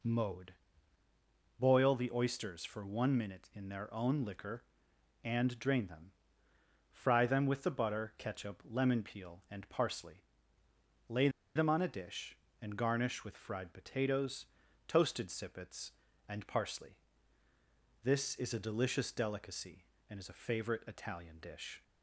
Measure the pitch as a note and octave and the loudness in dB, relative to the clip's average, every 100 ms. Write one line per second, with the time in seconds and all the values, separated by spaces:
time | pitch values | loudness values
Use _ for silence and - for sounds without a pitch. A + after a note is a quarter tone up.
0 | A#2 A#2 G#2 F2+ F#2 - _ _ _ _ | 2 0 0 -4 -12 -20 _ _ _ _
1 | _ _ _ _ _ - C3 C3 C3+ B2+ | _ _ _ _ _ 2 6 8 6 4
2 | B2 A#2+ B2 - G#2 E2+ - A2 G2+ G#2+ | 0 2 0 0 -8 -8 -10 -8 -4 0
3 | C3 C3 G#2 F#2+ - G#2 G2 G2 G#2 A2 | 4 2 0 -8 -14 -12 -8 -6 -6 -2
4 | B2 D3 G#2 F#2 G2+ A#2+ _ _ _ _ | 0 0 -2 -6 -8 -8 _ _ _ _
5 | _ _ A#2 A#2+ B2 A#2 C3+ C3+ F#2+ D#2+ | _ _ -2 0 0 0 2 2 0 -10
6 | F2+ _ _ _ _ _ _ _ _ - | -16 _ _ _ _ _ _ _ _ -2
7 | C3+ A#2+ A#2+ C3+ C#3 C#3 F3+ C3 A2 G#2+ | 4 6 6 4 4 2 0 0 0 0
8 | A2 - A2+ - G2+ G2 - A#2 C3 A#2+ | -4 -6 -8 -6 -10 -10 -4 2 4 4
9 | G2+ G#2 F2+ F2 _ G2+ - - A#2 - | 0 -10 -12 -14 _ -12 -6 0 0 0
10 | E2+ F2 _ _ _ _ _ _ _ _ | -12 -18 _ _ _ _ _ _ _ _
11 | - A#2 C#3 - _ D3 D#3+ D#3+ F3+ G#2 | -2 4 4 2 _ 2 4 4 0 -4
12 | F2+ - - - _ _ G#2+ G#2 A#2 A#2 | -8 -10 -12 -16 _ _ -8 0 2 2
13 | B2 - G#2 - - G2 F2+ - - C3+ | 0 -2 -10 -12 -8 -6 -6 -14 -6 0
14 | C3+ C3+ C3+ - - _ _ _ - E3 | 2 2 0 -6 -14 _ _ _ 2 4
15 | D#3 - F#2+ - F#2+ - F2 - - _ | 4 0 -6 -6 -8 -8 -10 -10 -12 _
16 | _ _ - G#2 - A#2 G2+ - - - | _ _ -8 -8 -2 -2 -2 -8 -14 -20
17 | _ _ _ _ _ _ _ _ _ _ | _ _ _ _ _ _ _ _ _ _
18 | A#2+ C#3 - - B2 A#2 A2 G#2+ B2+ - | 4 4 2 -4 -2 -2 -2 0 2 2
19 | A#2 - A2 G#2 - - F#2 F2+ _ _ | -2 0 -2 -2 -8 -12 -12 -16 _ _
20 | _ G2+ F#2 - - A2+ A2 A2+ - - | _ -12 -12 -10 -2 -2 0 -4 -4 -10
21 | - F2 E2+ D#2+ E2+ D2 - - _ _ | -8 -8 -10 -14 -12 -12 -12 -14 _ _